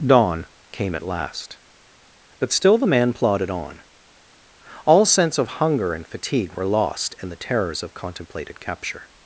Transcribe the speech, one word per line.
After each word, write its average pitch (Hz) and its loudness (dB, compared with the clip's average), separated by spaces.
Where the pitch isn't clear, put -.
Dawn 110 4
came 95 -4
at - -8
last, 85 -8
but 127 -2
still 208 4
the 247 2
man 123 4
plodded 98 0
on. 82 -8
All 180 8
sense 175 2
of 123 0
hunger 127 0
and 82 -8
fatigue 104 -4
were 92 -4
lost 101 -2
in 95 -8
the 87 -10
terrors 95 -4
of 85 -12
contemplated - -12
capture. - -10